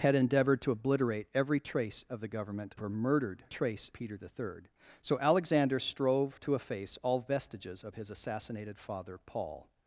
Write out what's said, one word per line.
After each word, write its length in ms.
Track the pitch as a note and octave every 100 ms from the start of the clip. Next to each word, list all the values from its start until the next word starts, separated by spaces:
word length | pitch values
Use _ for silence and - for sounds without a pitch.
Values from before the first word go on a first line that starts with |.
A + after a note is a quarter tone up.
had 140 | C#3+
endeavored 440 | C#3 B2 C#3 C3 C3+
to 120 | -
obliterate 560 | A2 B2+ C3+ B2 G#2+ G#2
every 260 | C3 C#3 D3
trace 460 | - C#3+ A2 - -
of 120 | A#2+
the 60 | G#2+
government 440 | A2 G#2 G2+ G2+ -
her 100 | G#2
murdered 560 | G#2+ B2 D3 A#2 F#2
trace, 460 | - - C3 G#2 -
Peter 260 | - A#2 G2+
the 120 | F2+
Third., 400 | - G#2+ E2+ F2 _ - -
so 180 | - C#3+
Alexander 580 | D3 F3+ E3 D3+ C3+ C3
strove 640 | - - C3+ C3+ C#3 -
to 160 | -
efface 420 | C3+ - G#2+ G2 -
all 160 | C3 B2+
vestiges 640 | A#2+ C3+ - G#2 G2 F#2
of 120 | G#2+
his 140 | A2+ G#2
assassinated 680 | A2 - A2 - A2 G#2+ G2
father, 400 | - G2 F2+ F#2
Paul. 500 | - A#2 F2 D2 - _